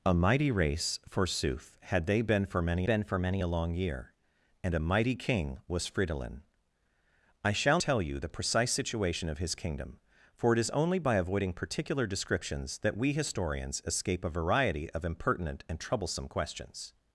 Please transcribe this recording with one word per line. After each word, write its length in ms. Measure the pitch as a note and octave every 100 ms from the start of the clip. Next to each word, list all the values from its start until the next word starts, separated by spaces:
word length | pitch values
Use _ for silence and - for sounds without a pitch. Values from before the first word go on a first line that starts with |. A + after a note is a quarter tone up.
A 120 | G2
mighty 340 | F2 F2+ C3+ D3
race, 500 | G2+ D#2 D#2 - - -
forsooth, 680 | - F2+ - D2 B1 - -
had 260 | - F#2+ E2+
they 160 | G#2+
been 240 | A2+ G#2+ G2
for 120 | F#2
many 280 | E2+ E2+
been 220 | F#2 G#2+
for 120 | G2+ F#2+
many 260 | F#2 G2
a 60 | F2
long 260 | E2+ E2+
year, 400 | E2+ F#2 C2 B1 _ _ _ _ _
and 100 | F#2
a 60 | E2+
mighty 340 | E2 G2 A#2
king 440 | B2 - A#2 C#2+ C2 -
was 220 | F2 -
Fridolin. 540 | - F2+ D2 A#1+ C2+ _ _ _ _ _ _ _ _ _ _
I 80 | G#2
shall 260 | G2+ C#3+ E3+
tell 220 | D3+ B2
you 180 | D#2+ C#2
the 160 | E2+
precise 360 | - - A2+ B2
situation 580 | - - A2+ F#2 - E2
of 80 | D2+
his 160 | F2
kingdom, 460 | - F2 D2+ - - _ _ _
for 180 | _ B2
it 60 | A#2
is 120 | A2+
only 260 | C#3+ E3 F#3
by 200 | C#3 G#2
avoiding 360 | F2 G2+ G2
particular 540 | F2+ - - - C#3+ A2
descriptions 720 | F#2+ - F#2+ - C#2+ C2+ -
that 180 | - -
we 160 | C#3
historians 720 | D3 D3 - E2+ C#2 C2+ -
escape 400 | - - - F2+
a 40 | F2+
variety 600 | E2 E2 B2 B2 D2 D2+
of 160 | E2
impertinent 600 | E2+ D#2+ - - E2 C#2 -
and 120 | E2
troublesome 480 | - A#2 F2 - C2+
questions. 640 | F#2 E2 - - - - _ _